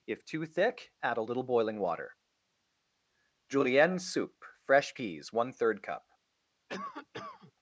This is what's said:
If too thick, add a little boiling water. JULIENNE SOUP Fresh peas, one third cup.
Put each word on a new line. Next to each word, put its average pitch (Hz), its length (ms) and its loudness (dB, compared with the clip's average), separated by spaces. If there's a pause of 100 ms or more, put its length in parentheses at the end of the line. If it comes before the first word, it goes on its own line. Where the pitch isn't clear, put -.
If 110 180 -6
too 160 200 -6
thick, 180 480 -2 (100)
add 120 140 0
a 113 40 -2
little 120 220 -2
boiling 113 360 2
water. 82 360 -2 (1300)
JULIENNE 139 500 4
SOUP - 460 -6 (160)
Fresh 135 340 4
peas, 82 400 -8
one 117 200 0
third 110 300 0
cup. - 260 -10 (1500)